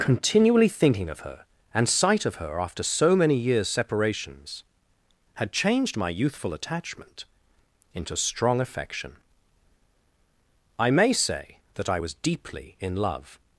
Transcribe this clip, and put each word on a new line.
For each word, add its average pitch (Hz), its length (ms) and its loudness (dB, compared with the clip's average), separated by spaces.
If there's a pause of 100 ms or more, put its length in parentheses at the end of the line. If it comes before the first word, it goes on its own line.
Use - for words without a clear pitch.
Continually 220 640 4
thinking 107 440 2
of 73 80 -10
her, 69 200 -14 (340)
and 117 160 2
sight 202 340 2
of 107 120 -2
her 80 220 -6
after 87 240 -4
so 180 360 2
many 156 180 4
years' 120 320 0
separations, 104 960 -4 (720)
had 104 180 -6
changed 233 460 0
my 90 120 -2
youthful 98 440 -2
attachment - 720 -10 (680)
into 82 220 -8
strong 123 460 0
affection. - 560 -8 (1600)
I 117 120 4
may 208 240 4
say - 420 -4 (200)
that 101 120 -4
I 90 100 0
was 82 180 -6
deeply - 680 -6
in 92 160 -4
love. 82 420 -6 (200)